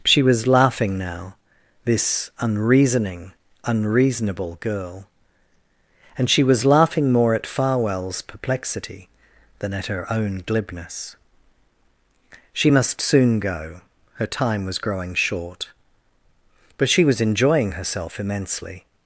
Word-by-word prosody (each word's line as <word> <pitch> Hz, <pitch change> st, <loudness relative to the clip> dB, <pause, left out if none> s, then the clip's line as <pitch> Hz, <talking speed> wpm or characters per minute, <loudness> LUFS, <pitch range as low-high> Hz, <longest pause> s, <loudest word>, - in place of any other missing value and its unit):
She 145 Hz, -, +7 dB
was 125 Hz, -3 st, +3 dB
laughing 125 Hz, -6 st, +4 dB
now, 90 Hz, 0 st, -9 dB, 0.5 s
this 115 Hz, -3 st, +1 dB
unreasoning, 110 Hz, -5 st, +1 dB, 0.3 s
unreasonable 110 Hz, -6 st, 0 dB
girl, 95 Hz, -3 st, -7 dB, 1.1 s
and 125 Hz, -1 st, 0 dB
she 145 Hz, -, +6 dB
was 130 Hz, -2 st, +3 dB
laughing 150 Hz, -1 st, +5 dB
more 120 Hz, -2 st, +4 dB
at 110 Hz, -, -2 dB
Farwell's 105 Hz, -9 st, -2 dB
perplexity -, -, -7 dB, 0.5 s
than 100 Hz, -1 st, -6 dB
at 95 Hz, -, -6 dB
her 95 Hz, -4 st, -6 dB
own 105 Hz, -4 st, -3 dB
glibness. 90 Hz, -7 st, -6 dB, 1.4 s
She 150 Hz, -, +3 dB
must 135 Hz, -4 st, +3 dB
soon 125 Hz, -6 st, +4 dB
go, 90 Hz, -3 st, -7 dB, 0.3 s
her -, -, -4 dB
time 105 Hz, -4 st, -2 dB
was 95 Hz, -2 st, -4 dB
growing 95 Hz, -4 st, -5 dB
short, 85 Hz, 0 st, -2 dB, 1.1 s
but 135 Hz, -, +1 dB
she 180 Hz, +5 st, +6 dB
was 135 Hz, -5 st, +2 dB
enjoying 115 Hz, +1 st, +2 dB
herself -, -, -6 dB
immensely. 100 Hz, -1 st, -6 dB
110 Hz, 115 wpm, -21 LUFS, 95-130 Hz, 1.4 s, She